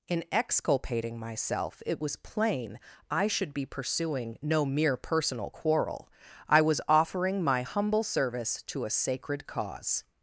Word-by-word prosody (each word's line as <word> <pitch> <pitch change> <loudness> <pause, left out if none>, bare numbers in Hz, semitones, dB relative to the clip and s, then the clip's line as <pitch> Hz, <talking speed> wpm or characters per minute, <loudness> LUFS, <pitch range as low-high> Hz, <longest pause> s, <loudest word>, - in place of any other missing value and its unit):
In 170 -1 -1
exculpating 130 - +1
myself, 115 -1 -4
it - - -2
was 150 -1 -2
plain 130 - -2 0.3
I 195 +4 +2
should 180 -8 -1
be 140 -1 -3
pursuing 135 -4 -3
no 155 -1 +2
mere 140 0 +2
personal 130 -6 -1
quarrel; 155 -1 -1 0.4
I 155 +1 +9
was 155 -1 +3
offering 180 +5 +3
my 130 -4 +2
humble 210 - 0
service 125 - -1
to - - -4
a - - -5
sacred 145 +3 -1
cause. - - -2
150 Hz, 140 wpm, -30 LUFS, 125-165 Hz, 0.4 s, I